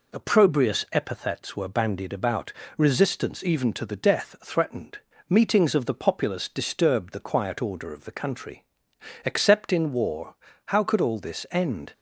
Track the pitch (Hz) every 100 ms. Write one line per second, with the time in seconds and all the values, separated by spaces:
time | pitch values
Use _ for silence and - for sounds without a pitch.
0 | _ - - 214 196 147 120 101 - 151
1 | - 117 104 90 - - 95 117 113 92
2 | 92 98 120 107 - - - - 151 131
3 | 190 - - - - 156 127 - 110 101
4 | 208 175 - - - - - - - -
5 | _ _ _ 202 233 208 160 147 123 120
6 | - - 113 92 - - - - 160 120
7 | 87 - - 131 98 87 110 90 82 76
8 | - - 139 123 - 65 _ _ _ _
9 | - - - - - 208 - 175 156 123
10 | 101 78 85 _ - _ - 208 202 202
11 | 135 110 90 - - 180 175 95 69 -